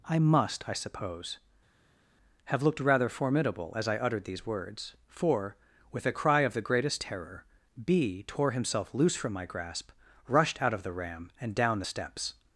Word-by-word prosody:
I 160 Hz, -1 st, +1 dB
must, 155 Hz, -2 st, +4 dB
I -, -, -3 dB
suppose, 85 Hz, 0 st, -6 dB, 1.1 s
have -, -, -1 dB
looked 155 Hz, 0 st, +3 dB
rather 135 Hz, -3 st, +5 dB
formidable 135 Hz, -, 0 dB
as 110 Hz, 0 st, -2 dB
I 105 Hz, -1 st, +2 dB
uttered 115 Hz, -6 st, -1 dB
these 95 Hz, -2 st, -9 dB
words, -, -, -6 dB
for, 100 Hz, +9 st, 0 dB, 0.3 s
with -, -, -5 dB
a -, -, +3 dB
cry 150 Hz, -2 st, +5 dB
of 135 Hz, -4 st, +3 dB
the 115 Hz, -, -2 dB
greatest 125 Hz, +6 st, +1 dB
terror, -, -, -8 dB, 0.4 s
B 105 Hz, -, +2 dB
tore 145 Hz, -1 st, +1 dB
himself 110 Hz, -5 st, -2 dB
loose 170 Hz, +4 st, +5 dB
from 105 Hz, -, -3 dB
my 90 Hz, -2 st, -6 dB
grasp, 85 Hz, -1 st, -7 dB, 0.4 s
rushed 150 Hz, +4 st, +4 dB
out 125 Hz, -3 st, +3 dB
of 100 Hz, -3 st, -4 dB
the 95 Hz, -, -6 dB
ram, 85 Hz, -1 st, -8 dB
and 115 Hz, -5 st, -5 dB
down 115 Hz, -3 st, +3 dB
the 95 Hz, -, -5 dB
steps." -, -, -5 dB
115 Hz, 175 wpm, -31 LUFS, 95-145 Hz, 1.1 s, rather